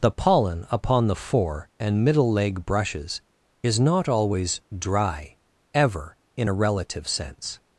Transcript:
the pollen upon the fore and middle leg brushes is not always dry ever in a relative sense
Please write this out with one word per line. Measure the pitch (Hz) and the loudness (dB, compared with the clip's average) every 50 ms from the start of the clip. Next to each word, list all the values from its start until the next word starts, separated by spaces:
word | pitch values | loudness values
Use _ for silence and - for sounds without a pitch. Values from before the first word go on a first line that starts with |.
the | 123 113 | 2 2
pollen | - - - 185 196 156 113 92 85 85 - - | 0 2 2 4 4 4 4 2 -2 -6 -4 -4
upon | 120 110 - - 131 123 117 | -4 -2 0 2 2 4 4
the | 107 92 | 2 0
fore | - - - - 123 92 80 76 76 - _ _ _ | -2 -2 0 0 0 0 0 -4 -8 -10 _ _ _
and | 110 107 104 104 113 | -2 0 2 2 2
middle | 139 151 151 131 117 | 4 4 4 2 4
leg | 107 104 104 104 95 92 87 | 2 2 0 0 -2 -4 -4
brushes | - 98 104 104 - - 76 73 - - - _ _ _ _ _ _ _ _ | -2 -2 0 -2 -2 -6 -8 -10 -10 -12 -12 _ _ _ _ _ _ _ _
is | - 120 110 110 | -2 0 2 4
not | 127 151 170 185 175 160 | 4 4 2 2 0 0
always | 123 110 107 101 101 92 92 90 - - _ _ 107 | 0 2 2 2 0 -2 -2 -2 -4 -6 _ _ -12
dry | 92 - 92 95 101 104 95 82 76 76 - _ _ _ _ _ _ _ _ - | -8 -4 -2 0 0 0 -2 -4 -6 -12 -16 _ _ _ _ _ _ _ _ 2
ever | 147 147 127 98 80 76 80 - _ _ _ _ | 2 2 2 0 -4 -12 -12 -18 _ _ _ _
in | - 117 101 | -4 -2 -2
a | 95 | 0
relative | 98 107 104 104 98 87 - - 82 78 | 2 2 2 0 0 -4 -6 -8 -8 -6
sense | - - - 85 73 - _ - - - - _ _ _ | -6 -6 -6 -6 -8 -10 _ -12 -14 -14 -14 _ _ _